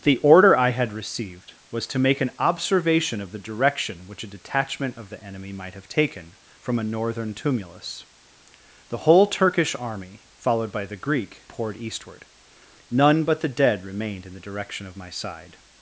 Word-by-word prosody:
The 140 Hz, -3 st, +5 dB
order 170 Hz, +9 st, +9 dB
I 125 Hz, 0 st, +4 dB
had 120 Hz, -3 st, -2 dB
received, 105 Hz, -3 st, -9 dB, 0.2 s
was 115 Hz, -1 st, -5 dB
to 130 Hz, -, -4 dB
make 135 Hz, +1 st, +3 dB
an 130 Hz, -, 0 dB
observation 165 Hz, -, +1 dB
of 95 Hz, -3 st, -11 dB
the 105 Hz, -3 st, -12 dB
direction 110 Hz, -5 st, -1 dB
which 105 Hz, +2 st, -11 dB
a 100 Hz, -3 st, -14 dB
detachment 135 Hz, +5 st, -4 dB
of 110 Hz, -4 st, -15 dB
the 110 Hz, +1 st, -14 dB
enemy 100 Hz, -1 st, -13 dB
might 95 Hz, 0 st, -11 dB
have 95 Hz, 0 st, -17 dB
taken, 100 Hz, -, -2 dB, 0.2 s
from 125 Hz, -3 st, -3 dB
a -, -, -5 dB
northern 110 Hz, 0 st, -4 dB
tumulus; 105 Hz, -, -5 dB, 0.8 s
the 120 Hz, -, -8 dB
whole 175 Hz, +6 st, +8 dB
Turkish 185 Hz, -5 st, +1 dB
army, 105 Hz, -4 st, -10 dB, 0.2 s
followed 115 Hz, -2 st, -1 dB
by 105 Hz, -2 st, -5 dB
the 105 Hz, -, -11 dB
Greek, 120 Hz, -, -4 dB
poured 110 Hz, -2 st, -7 dB
eastward; 115 Hz, -1 st, -10 dB, 0.6 s
none 145 Hz, +5 st, +5 dB
but 155 Hz, 0 st, 0 dB
the 160 Hz, -, 0 dB
dead 120 Hz, -8 st, +1 dB
remained 100 Hz, -1 st, -8 dB
in 95 Hz, -, -16 dB
the 95 Hz, +1 st, -16 dB
direction 100 Hz, -1 st, -8 dB
of 95 Hz, -, -18 dB
my 90 Hz, -2 st, -14 dB
side. -, -, -10 dB
115 Hz, 180 wpm, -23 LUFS, 100-140 Hz, 0.8 s, order